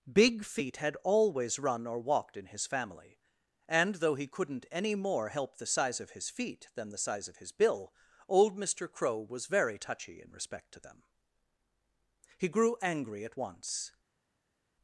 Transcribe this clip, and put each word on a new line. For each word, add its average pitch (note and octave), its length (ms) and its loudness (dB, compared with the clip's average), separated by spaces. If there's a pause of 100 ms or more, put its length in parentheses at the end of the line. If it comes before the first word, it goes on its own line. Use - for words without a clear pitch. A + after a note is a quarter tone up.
(100)
Big G#3+ 320 6
feet C3+ 340 -6
had D3+ 260 -4
always F3 560 2
run B2 260 0
or A#2+ 140 -4
walked B2 360 0
in G2 120 -10
his G#2 180 -6
family. A#2 520 -6 (500)
And E3+ 280 2
though D#3 200 2
he C#3 120 -4
couldn't C#3+ 440 -4
any G#3 240 -2
more F#3 340 0
help C#3 280 -4
the A#2 80 -10
size B2+ 340 0
of - 120 -10
his - 180 -8
feet G#3 460 -6
than G#2+ 140 -6
the G2+ 80 -10
size G#2 300 -4
of F2+ 100 -16
his - 160 -14
bill, G#2 400 4 (360)
old G3 300 6
Mister F#3+ 300 -4
Crow A#2+ 320 0
was A2+ 260 -10
very D3 320 0
touchy - 460 -10
in D#2+ 80 -20
respect - 440 -12
to - 60 -20
them. - 220 -20 (1400)
He F#3 100 -2
grew A3+ 340 2
angry B2 420 -2
at A2+ 160 -10
once. - 580 -8 (880)